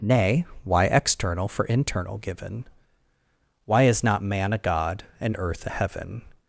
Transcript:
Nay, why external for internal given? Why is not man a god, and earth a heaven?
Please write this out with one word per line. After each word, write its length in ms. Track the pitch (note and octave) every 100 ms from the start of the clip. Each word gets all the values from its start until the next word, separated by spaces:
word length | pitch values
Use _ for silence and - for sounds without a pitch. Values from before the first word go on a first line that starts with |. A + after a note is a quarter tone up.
Nay, 420 | G#2+ B2 F#2+ C#3+ E3+ -
why 220 | F#2+ F2+
external 600 | F#2+ C#3 - - F#2 E2+ G2
for 180 | -
internal 520 | - A#2 C#3+ F#2+ F2+ G#2
given? 480 | F#2+ F#2 G2+ A2 - _ _ _ _ _ _ _ _ _
Why 180 | - A2
is 200 | C3 A2+
not 200 | A2+ G2+
man 280 | G2+ G2 G2
a 60 | A2
god, 460 | G2 E2 D#2+ E2+ - _
and 160 | A2+ G#2+
earth 300 | F2+ - -
a 20 |
heaven? 540 | - G2 - E2+ A2 - -